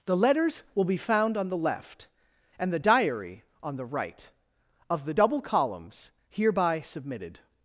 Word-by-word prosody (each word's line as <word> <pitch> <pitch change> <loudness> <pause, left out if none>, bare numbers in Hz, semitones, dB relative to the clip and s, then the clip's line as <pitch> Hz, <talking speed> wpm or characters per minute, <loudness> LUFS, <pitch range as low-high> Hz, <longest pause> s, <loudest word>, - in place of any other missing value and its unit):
The 185 -2 +1
letters 295 - +3
will 195 - +2
be 190 0 0
found 220 +3 +2
on 195 -2 -2
the 185 - -2
left, 160 -2 -4 0.5
and 180 -1 -2
the 165 - 0
diary 115 - +2 0.2
on 150 -3 -7
the 130 -1 -8
right, - - -7 0.6
of 170 -4 -2
the 155 +1 -5
double 220 - +4
columns - - -2 0.2
hereby 190 -7 +1
submitted. 130 - -11
185 Hz, 155 wpm, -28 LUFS, 155-215 Hz, 0.6 s, double